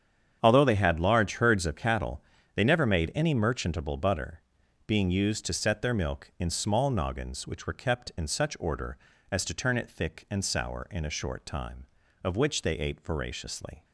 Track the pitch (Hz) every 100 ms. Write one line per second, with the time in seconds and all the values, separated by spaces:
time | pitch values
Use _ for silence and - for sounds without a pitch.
0 | _ _ _ _ 113 127 143 101 95 82
1 | 90 113 98 - 117 104 85 71 113 113
2 | 60 62 _ _ _ - 110 170 127 92
3 | 82 - 165 131 107 127 90 80 76 69
4 | 95 85 65 78 _ _ _ _ - 107
5 | 92 92 101 107 - - 107 107 123 113
6 | 78 69 - _ 85 - 110 107 139 110
7 | 67 65 64 65 - - - - 131 120
8 | - - 80 - 147 - 85 65 62 64
9 | _ _ _ 92 - - 127 123 - -
10 | 82 - _ 101 - - 62 62 62 85
11 | 76 - 71 64 - 71 60 62 67 _
12 | _ _ 95 92 147 - 92 78 73 71
13 | - 78 62 - - - - - _